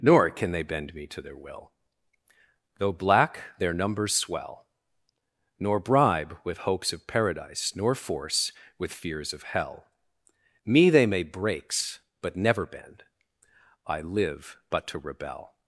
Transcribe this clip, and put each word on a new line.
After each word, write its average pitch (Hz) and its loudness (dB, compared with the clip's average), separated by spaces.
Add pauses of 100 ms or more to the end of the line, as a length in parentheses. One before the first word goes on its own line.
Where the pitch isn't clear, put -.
Nor 120 6
can 92 -2
they 85 -2
bend 76 -6
me 73 -12
to - -12
their 69 -16
will 69 -16 (1080)
Though 101 2
black 98 4 (180)
their 87 0
numbers 101 -2
swell, 69 -6 (920)
Nor 101 0
bribe 90 2
with 87 -6
hopes - -2
of 82 -14
paradise 78 -4
Nor 110 0
force - -6 (240)
with - -6
fears 78 -8
of 73 -14
hell; - -6 (760)
Me 156 8
they 147 8
may 98 0
breaks 90 -6 (220)
but 87 -6
never 104 2
bend, - -18 (840)
I 78 -4
live 80 -2 (120)
but 82 -2
to - -10
rebel! 69 -12 (120)